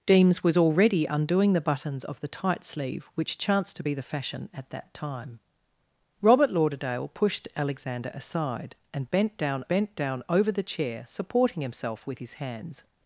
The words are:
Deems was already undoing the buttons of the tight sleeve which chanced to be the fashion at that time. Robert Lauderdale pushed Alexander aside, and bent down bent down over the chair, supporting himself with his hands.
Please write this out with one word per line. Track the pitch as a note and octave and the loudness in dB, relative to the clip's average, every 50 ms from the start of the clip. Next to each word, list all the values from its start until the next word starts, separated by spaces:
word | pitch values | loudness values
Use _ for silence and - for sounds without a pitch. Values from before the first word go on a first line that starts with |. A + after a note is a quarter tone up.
| _ | _
Deems | - F#3+ F#3+ F#3 F#3 F3 - - | 6 8 8 8 8 6 4 2
was | E3+ E3 | 2 4
already | F3+ E3 D#3+ D3+ E3+ G3+ A3+ G3+ E3+ D3+ | 6 4 4 6 4 4 4 4 2 0
undoing | - D3+ D3 D3+ D3 F3 F#3 G3+ G3+ F#3+ | 0 0 -2 0 2 2 2 4 4 2
the | E3 | 2
buttons | D3+ D#3+ C#3+ C3 - D3+ C#3 C3 - | 2 0 -2 -2 -2 -6 -6 -6 -8
of | - D3 - | -10 -10 -10
the | - | -10
tight | D3 - - - F#3+ F3+ - - | -12 -10 -4 -2 -2 -2 -2 -6
sleeve | - - D3+ C#3 C3 - C#3 - - _ | -10 -8 -6 -6 -6 -6 -8 -10 -8 _
which | - D#3 - - | -6 -4 -4 -6
chanced | - - - G3 G3+ F#3 - - | -4 0 0 0 0 0 -4 -10
to | - | -6
be | D3 D3+ | -4 -4
the | C#3+ C3+ | -4 -4
fashion | - - - C#3+ C3 - - C3 C3 - | -6 -6 -6 -6 -6 -6 -8 -8 -10 -10
at | - C3+ C3+ _ | -10 -14 -12 _
that | - - - _ _ | -12 -12 -12 _ _
time. | - D#3 D3 C#3 B2 A2+ A#2 A#2+ A2+ _ _ _ _ _ _ _ _ _ _ _ _ _ _ _ _ | -10 -8 -8 -8 -8 -10 -12 -14 -18 _ _ _ _ _ _ _ _ _ _ _ _ _ _ _ _
Robert | G3 G#3+ B3 C4 D4 B3 | 6 6 8 8 6 2
Lauderdale | G#3 E3+ D#3 D3+ C#3+ C3 - C3 B2 B2 C3+ C#3+ | 4 2 2 2 0 -2 -4 -4 -2 -4 -4 -8
pushed | _ - G#3 G3+ - - - - _ | _ 0 0 0 0 -2 -10 -10 _
Alexander | - C#3+ C#3+ C#3 - - C3+ B2 B2 A#2+ - | -2 -2 -2 -2 -4 -6 -6 -6 -4 -6 -8
aside, | - - - - - E3+ D#3 C#3 A#2 A#2+ - - - _ _ _ | -8 -10 -12 -4 -2 -2 -2 -2 -4 -6 -8 -12 -14 _ _ _
and | - C#3 C3 - | -6 -6 -4 0
bent | - F#3 G#3+ G#3+ _ | 2 2 2 0 _
down | - D#3+ C#3+ C#3 C3 C3 | -4 -2 -2 -2 -4 -2
bent | - F3 G3 G#3 G3+ _ | 0 0 0 0 -2 _
down | - D3 C3+ C3 B2+ - - | -4 -2 -2 -2 -6 -4 0
over | E3+ F#3 G#3 G#3+ | 2 2 2 2
the | F#3+ G3+ F#3+ | 0 -2 -6
chair, | - - - D3+ B2 A#2 A2+ B2 | -6 -4 -4 -4 -4 -4 -8 -12
supporting | - - - F#3 _ - A#3+ B3+ A#3+ - E3 | -10 -8 -10 -8 _ 2 2 2 2 0 -4
himself | C#3 B2 - - - A#2+ A2 - - | -4 -4 -4 -4 -6 -6 -6 -6 -8
with | C#3 C3 A#2+ | -10 -8 -8
his | B2 A#2 - | -10 -14 -10
hands. | - C#3+ B2+ A#2 A2 - E3 C3 - _ _ _ _ _ | -8 -8 -8 -6 -8 -10 -12 -14 -14 _ _ _ _ _